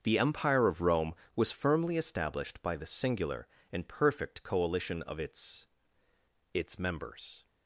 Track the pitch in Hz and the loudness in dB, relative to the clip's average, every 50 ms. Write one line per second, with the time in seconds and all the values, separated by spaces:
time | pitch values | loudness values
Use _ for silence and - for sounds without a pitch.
0 | _ 110 110 98 120 147 151 - - 151 139 131 117 98 82 - 87 87 85 82 | _ 2 4 4 4 2 0 0 0 2 4 6 6 4 4 4 4 4 4 4
1 | 80 80 82 - - _ _ - 113 - - - - 139 151 165 165 170 170 165 | 2 -2 -4 -10 -20 _ _ 0 0 0 0 0 2 2 4 4 2 0 -2 -2
2 | 156 - - 92 80 76 71 73 71 - - - - 85 85 73 76 - - - | -4 -4 -4 -2 -2 -2 -2 -4 -6 -6 -10 -6 -4 -4 -4 -4 -4 -2 0 0
3 | - 127 123 101 85 73 67 58 - _ _ _ _ _ - 92 85 - - - | 2 0 0 0 0 -2 -2 -6 -8 _ _ _ _ _ -6 -6 -6 -6 -2 2
4 | 151 147 - - 85 - _ - _ - - 92 87 85 87 90 - - 90 85 | 2 2 2 0 -8 -8 _ -16 _ -2 0 2 2 2 0 -2 -2 -2 -6 -6
5 | - - 76 78 78 71 - - - - - - - _ _ _ _ _ _ _ | -6 -6 -6 -6 -6 -8 -6 -6 -6 -6 -6 -10 -12 _ _ _ _ _ _ _
6 | _ _ _ _ _ _ _ _ _ _ - 90 82 - - - 90 90 87 76 | _ _ _ _ _ _ _ _ _ _ -4 -4 -4 -4 -6 -4 -4 -4 -4 -4
7 | - 55 - - - - - - _ _ _ _ _ | -8 -12 -14 -16 -18 -18 -18 -20 _ _ _ _ _